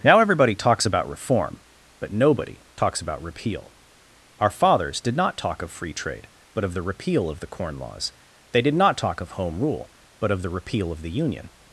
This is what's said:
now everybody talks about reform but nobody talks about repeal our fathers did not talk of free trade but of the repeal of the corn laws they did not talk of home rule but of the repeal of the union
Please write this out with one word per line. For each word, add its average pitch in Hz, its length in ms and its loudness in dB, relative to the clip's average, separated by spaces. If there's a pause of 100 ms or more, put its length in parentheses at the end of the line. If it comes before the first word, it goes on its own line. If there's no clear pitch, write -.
now 170 140 10
everybody 156 380 4
talks 117 320 2
about 92 200 0
reform 73 520 -2 (400)
but - 120 -10
nobody 120 520 2 (120)
talks - 260 0
about 78 200 -8
repeal 85 500 -8 (680)
our 104 100 4
fathers 113 500 2
did 120 160 -2
not 175 220 0
talk 85 240 -4
of 82 80 -8
free 82 240 -10
trade - 340 -8 (280)
but 110 80 -2
of 95 100 -4
the 92 80 -2
repeal 95 480 -2
of 78 100 -8
the - 60 -8
corn 78 320 -8
laws 57 340 -8 (420)
they 120 80 4
did 143 140 2
not 180 220 4
talk 87 220 -2
of 87 120 -8
home 87 280 -4
rule 117 320 -4 (300)
but 104 100 0
of 95 100 0
the 90 80 -4
repeal 87 440 -4
of 78 100 -10
the 82 80 -8
union 135 380 -4 (240)